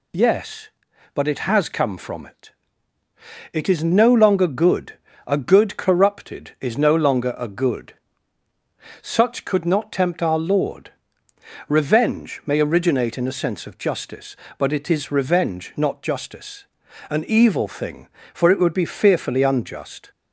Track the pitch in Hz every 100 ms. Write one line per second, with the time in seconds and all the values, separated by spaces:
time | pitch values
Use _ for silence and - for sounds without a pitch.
0 | _ 165 233 113 - - - _ _ _
1 | _ - 143 143 - 208 - - 123 92
2 | - 82 - _ - _ _ _ _ _
3 | _ _ - - - 160 156 165 165 185
4 | 233 240 208 196 180 123 170 101 - -
5 | _ _ - 147 123 190 214 - - 180
6 | 202 - - 73 78 _ 131 120 151 160
7 | 147 127 123 - 113 95 131 87 64 _
8 | _ _ _ _ _ _ _ _ - -
9 | - - 233 - - 185 165 196 226 -
10 | 180 170 165 160 165 196 120 67 - _
11 | _ _ _ _ - - - 147 143 220
12 | 208 90 73 - - 151 147 170 170 135
13 | 120 131 123 - 127 104 - - 151 127
14 | - - - - - - 139 147 143 156
15 | - 143 135 175 143 90 - - 147 -
16 | - 135 - - - - _ _ _ -
17 | - 156 160 214 233 151 104 - 95 65
18 | - _ - - 170 190 170 175 170 -
19 | 208 175 - 131 135 135 - 78 - -
20 | - _ _